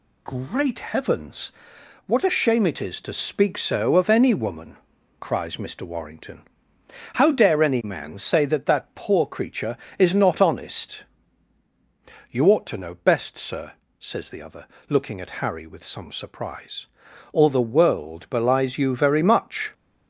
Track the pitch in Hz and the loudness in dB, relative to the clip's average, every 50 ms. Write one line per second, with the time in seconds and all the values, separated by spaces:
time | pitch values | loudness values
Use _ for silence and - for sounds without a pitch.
0 | _ _ _ _ _ - 135 127 131 143 190 269 294 269 - - - - - 254 | _ _ _ _ _ -8 -6 -6 -6 -4 -2 0 0 0 -2 -4 -8 -4 -4 -2
1 | 269 - 143 85 78 71 - - - - _ - - - - - - - - _ | 0 0 -2 -2 -2 -12 -10 -12 -12 -12 _ -20 -20 -20 -20 -20 -20 -20 -20 _
2 | _ - 226 254 381 370 - - - 233 226 233 208 170 - - 117 92 87 - | _ 0 0 2 2 0 0 2 2 2 4 4 2 2 0 -2 -6 -6 -6 -8
3 | - - - - - - - - 202 196 156 - - - 135 104 107 123 151 180 | -8 -6 -4 -4 -4 -4 2 2 2 2 2 -4 -4 -2 0 0 2 4 4 4
4 | 180 - 220 233 254 262 214 139 110 101 85 78 82 - - - _ _ _ _ | 4 4 4 4 6 4 4 2 -2 -4 -4 -8 -14 -16 -20 -20 _ _ _ _
5 | _ _ _ _ - - 123 95 85 85 - - 104 82 - - 98 85 85 85 | _ _ _ _ -6 -4 -2 -2 -2 -6 -8 -8 -8 -10 -8 -10 -10 -8 -8 -8
6 | 78 76 78 78 - - 85 - _ _ _ _ _ _ _ _ _ - - - | -8 -8 -14 -16 -16 -16 -18 -18 _ _ _ _ _ _ _ _ _ -20 -20 -20
7 | - - - - 269 320 285 254 220 185 160 151 156 147 131 120 110 104 95 78 | -20 -10 0 2 2 4 6 4 4 4 6 4 4 2 2 0 -2 -4 -8 -8
8 | 73 78 80 101 - - - 160 151 135 156 139 - - 151 135 - _ _ - | -10 -10 -8 -6 -2 2 2 2 2 2 0 0 2 0 0 0 -2 _ _ -14
9 | - - 202 180 147 - - - 107 - - - 117 110 120 _ - - - - | -2 0 2 2 2 -2 -4 -6 -6 -6 -6 -8 -6 -6 -8 _ -16 -20 2 2
10 | 196 175 180 202 202 185 - - 202 170 135 85 71 - - - - - - - | 4 4 6 4 4 4 6 6 4 4 4 -2 -6 -8 -8 -8 -8 -10 -14 -18
11 | - _ _ _ _ _ _ _ _ _ _ _ _ _ _ _ _ _ _ _ | -18 _ _ _ _ _ _ _ _ _ _ _ _ _ _ _ _ _ _ _
12 | _ - - - - _ - 117 143 185 214 170 - - - 98 92 85 87 _ | _ -20 -20 -20 -20 _ -2 2 4 4 4 4 0 -8 -8 -8 -8 -10 -12 _
13 | _ 190 165 143 - - _ - - - - 78 78 78 - _ _ _ _ _ | _ 2 2 2 -2 -12 _ -12 -10 -8 -8 -8 -8 -12 -16 _ _ _ _ _
14 | - - - 95 - - - 80 76 78 - 78 - _ _ - _ _ 143 135 | -12 -8 -8 -8 -8 -8 -14 -14 -14 -14 -16 -18 -20 _ _ -20 _ _ -2 -2
15 | - - 110 92 90 - - - 143 117 87 80 80 80 78 80 - - - 110 | -2 -2 -10 -10 -10 -12 -8 -4 -4 -4 -4 -6 -12 -14 -18 -14 -12 -12 -10 -10
16 | 87 - - - - - - - 117 95 - - - - - - - _ _ _ | -12 -10 -12 -12 -12 -12 -10 -10 -10 -10 -10 -14 -16 -14 -16 -16 -16 _ _ _
17 | _ - - - - - - 165 151 151 131 127 120 113 113 147 175 160 110 85 | _ -20 -20 -20 -20 -4 2 4 4 4 4 2 0 2 4 4 4 4 2 0
18 | 76 78 80 82 - _ - 120 117 123 131 135 135 127 - - 139 135 127 123 | -6 -10 -14 -14 -10 _ -2 0 2 2 2 2 0 -2 -2 -2 -2 -2 0 2
19 | 147 139 147 156 165 190 233 - - _ - - - - - _ _ _ _ _ | 2 2 2 2 4 4 2 2 0 _ -8 -8 -8 -8 -10 _ _ _ _ _
20 | _ | _